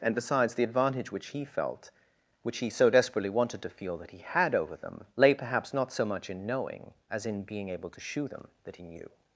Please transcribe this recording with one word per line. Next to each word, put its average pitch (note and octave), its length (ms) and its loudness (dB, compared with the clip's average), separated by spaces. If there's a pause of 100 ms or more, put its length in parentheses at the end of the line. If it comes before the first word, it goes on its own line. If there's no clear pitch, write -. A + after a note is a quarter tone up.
And A2+ 140 2
besides, A#2+ 400 2
the A#2+ 80 2
advantage B2+ 480 2
which G2 160 -8
he D3 180 -6
felt C2+ 460 -6 (520)
which A#2 140 -4
he A#2+ 120 -2
so A#2+ 200 6
desperately A2 400 4
wanted A2 320 0
to F#2 80 -8
feel F2 280 -6
that E2+ 140 -14
he F#2+ 140 -18
had E3 300 2
over E2 200 0
them, E2+ 280 -12 (120)
lay C#3 180 10
perhaps A#2+ 400 -2
not C3+ 180 -2
so A#2 140 0
much G2 240 -4
in F#2+ 160 -8
knowing A#2+ 460 -6 (180)
as A2 160 -6
in G#2 180 -4
being G2+ 260 -6
able F2+ 200 -6
to - 100 -16
shew - 280 -6
them - 220 -12 (160)
that F#2+ 140 -14
he F2+ 80 -16
knew. E2 260 -14 (260)